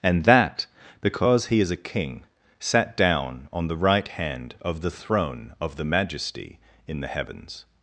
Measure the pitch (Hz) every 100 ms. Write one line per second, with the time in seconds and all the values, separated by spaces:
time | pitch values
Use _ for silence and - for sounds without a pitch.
0 | 92 87 78 123 90 - - _ - -
1 | 104 - 123 123 - 113 90 87 - 113
2 | 73 62 - _ _ _ - 117 - -
3 | 92 78 65 64 69 85 85 82 95 101
4 | - - 80 65 62 - 90 82 85 -
5 | - 107 78 62 57 - 80 71 76 87
6 | 98 76 - - 50 - _ _ - 76
7 | 67 76 62 50 - - _ _